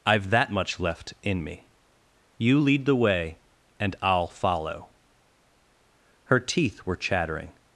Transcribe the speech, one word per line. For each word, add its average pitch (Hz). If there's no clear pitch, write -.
I've 101
that 117
much 95
left 87
in 92
me. 80
You 123
lead 139
the 139
way 90
and 98
I'll 92
follow." 82
Her 127
teeth -
were 90
chattering. 82